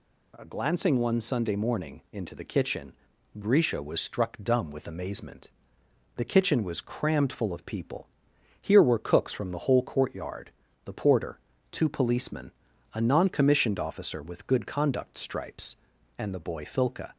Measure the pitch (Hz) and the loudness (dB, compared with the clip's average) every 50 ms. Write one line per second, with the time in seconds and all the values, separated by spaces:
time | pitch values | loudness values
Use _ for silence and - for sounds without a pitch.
0 | _ _ _ _ _ _ - - 117 82 - 101 113 143 175 165 - 180 139 123 | _ _ _ _ _ _ -20 -18 -14 -10 -6 -2 -2 0 0 0 2 2 2 2
1 | 120 117 117 117 110 - 131 120 117 110 101 104 107 120 120 98 85 71 69 69 | 2 0 0 0 0 0 0 0 0 0 0 0 0 0 0 -2 -4 -8 -12 -16
2 | _ _ - 101 90 - 92 - 85 - - 139 131 - - 85 73 67 - _ | _ _ -10 -8 -8 -8 -10 -12 -12 -2 0 0 0 0 -4 -6 -8 -12 -18 _
3 | _ _ _ _ _ _ _ 107 95 104 127 156 160 - - 76 73 73 80 - | _ _ _ _ _ _ _ -8 -2 2 2 2 2 0 -2 -6 -6 -2 0 2
4 | - - - - 117 - - - 98 117 117 120 95 76 73 76 - - 80 87 | 2 2 2 0 -2 -2 -2 -6 0 0 2 2 0 -4 -8 -10 -10 -8 -6 -6
5 | 90 98 101 - - 71 - - - - _ _ _ _ _ _ _ _ _ _ | -4 -2 -2 -4 -4 -6 -14 -16 -20 -20 _ _ _ _ _ _ _ _ _ _
6 | _ _ _ - 117 - - 190 185 - 147 123 101 90 85 - - - - - | _ _ _ -6 -6 2 2 2 4 4 2 2 2 0 -2 -4 -4 -6 -8 -4
7 | - 151 156 151 143 131 - - 117 101 87 82 _ - - 92 85 _ - - | -2 0 2 2 0 0 -2 -4 -4 -4 -4 -6 _ -8 -6 -6 -6 _ -10 -12
8 | - _ _ _ _ _ _ _ _ _ _ _ _ - 202 208 165 123 120 110 | -12 _ _ _ _ _ _ _ _ _ _ _ _ 6 6 8 8 8 4 2
9 | - - - 135 - - - - 101 92 90 87 - - 131 127 127 - - 135 | 2 4 4 4 4 0 -8 -6 -6 -6 -6 -4 2 4 4 4 4 2 0 0
10 | 135 127 - 95 82 71 - - - - _ _ _ _ _ _ _ - 98 - | 0 0 -2 -8 -8 -8 -8 -10 -12 -16 _ _ _ _ _ _ _ -14 -12 2
11 | - 147 135 110 - 62 - _ _ _ _ _ _ _ - - 160 147 - - | 4 4 4 6 2 -4 -10 _ _ _ _ _ _ _ -2 0 0 0 2 0
12 | 131 117 123 120 - - - 65 64 67 _ _ _ _ _ _ _ _ - 113 | 2 2 2 0 0 -4 -6 -10 -10 -12 _ _ _ _ _ _ _ _ -4 0
13 | 113 117 135 156 190 190 - - 139 139 147 143 - 113 101 87 82 78 - - | 2 4 4 4 4 4 2 2 4 4 4 4 2 0 0 -2 -4 -6 -6 -4
14 | - - - 78 73 82 87 - - - 131 120 104 - - 143 151 147 127 90 | -4 -4 -4 -4 -8 -10 -12 -12 -2 0 0 0 0 -4 -2 0 0 0 0 -2
15 | 76 _ _ - - - - 78 65 64 _ - - - - _ _ _ _ _ | -6 _ _ -4 -4 -2 -4 -6 -6 -8 _ -4 -4 -4 -4 _ _ _ _ _
16 | _ _ _ - 110 101 92 90 80 90 82 78 76 - - - 127 127 127 - | _ _ _ -6 -6 -4 -4 -6 -6 -6 -6 -6 -8 -4 0 0 0 0 -2 -6
17 | - - - | -12 -12 -12